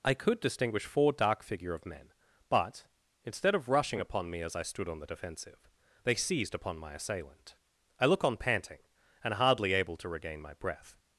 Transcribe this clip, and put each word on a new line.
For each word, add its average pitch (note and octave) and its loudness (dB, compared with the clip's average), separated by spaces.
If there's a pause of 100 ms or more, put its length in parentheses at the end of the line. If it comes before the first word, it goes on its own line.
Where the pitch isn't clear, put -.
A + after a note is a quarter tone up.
I C3+ 4
could A3+ 2
distinguish A#2 0
four D3 4
dark G#2+ 2
figure F2 -6
of D#2+ -8
men; C#2+ -12 (360)
but, G#2 0 (360)
instead F#3 0
of C#3 -2
rushing C3+ 2
upon F#2 -4
me E2+ -4
as E2 -6
I F2 -2
stood - -4
on D#2+ -6
the D2+ -10
defensive, - -12 (340)
they B2 2
seized B2+ -2
upon E2+ -6
my D#2 -12
assailant. D#2 -8 (420)
I B2+ 4
look F#3 4
on B2 2
panting, - -2 (420)
and A2 -2
hardly A2 4
able F2 2
to - -10
regain D#2 -8
my D2+ -14
breath. - -8 (200)